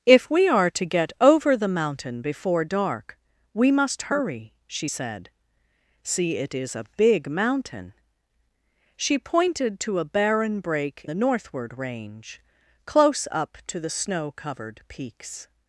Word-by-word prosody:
"If 255 +2 +9
we 365 +5 +5
are 190 - +4
to 185 - -2
get 165 -2 0
over 290 +1 +7
the 215 -4 -2
mountain 145 -9 -4
before 160 +3 -1
dark 195 +4 -4 0.3
we 245 +5 +4
must 280 -1 +1
hurry," 130 - -3
she 155 - -5
said. 115 -10 -7 0.8
"See 175 -3 -1
it 135 +1 -6
is 130 -2 -5
a 115 -1 -8
big 210 -9 +4
mountain!" 175 - -3 1.0
She 285 -2 +1
pointed 310 - 0
to 205 -5 -2
a 165 - -2
barren 210 +4 0
break 150 -5 -4
the 150 +2 -7
northward 180 - -2
range, 110 -4 -11 0.4
close 300 -2 +4
up - - -4
to 180 - -6
the 160 0 -6
snow 165 -7 -3
covered 115 -7 -11
peaks. 130 -6 -12
175 Hz, 140 wpm, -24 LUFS, -, 1.0 s, If